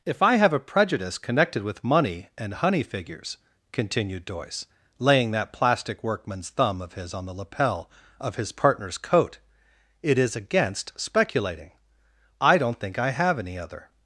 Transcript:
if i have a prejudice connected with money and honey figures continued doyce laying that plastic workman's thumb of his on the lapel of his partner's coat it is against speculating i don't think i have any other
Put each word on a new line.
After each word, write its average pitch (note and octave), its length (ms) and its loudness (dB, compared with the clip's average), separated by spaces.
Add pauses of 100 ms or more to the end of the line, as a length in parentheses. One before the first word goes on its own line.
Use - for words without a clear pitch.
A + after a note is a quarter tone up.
if D#3+ 200 -2
i A#3 140 6
have G#3 140 6
a C#3+ 80 0
prejudice C3+ 600 0
connected B2 420 0
with G2+ 220 -6
money A#2 520 0
and G2+ 200 -8
honey F3+ 260 0
figures - 560 -10 (340)
continued G2 540 -4
doyce - 400 -10 (320)
laying B2+ 340 4
that G#2+ 220 -2
plastic A#2+ 500 0
workman's G2+ 460 -6
thumb G2+ 320 0
of F2+ 120 -12
his F2+ 200 -10
on F#2 140 -8
the F#2 80 -10
lapel G2 520 -4 (320)
of B2+ 160 -6
his G#2+ 160 -4
partner's A2+ 460 0
coat - 400 2 (640)
it C#3+ 160 2
is B2+ 180 2
against G#2+ 640 -2
speculating G2 760 -2 (680)
i D#3 180 6
don't A#2+ 220 -2
think F#2+ 180 -6
i B2+ 140 0
have E3+ 260 0
any F#2 220 -8
other D#2+ 320 -14 (140)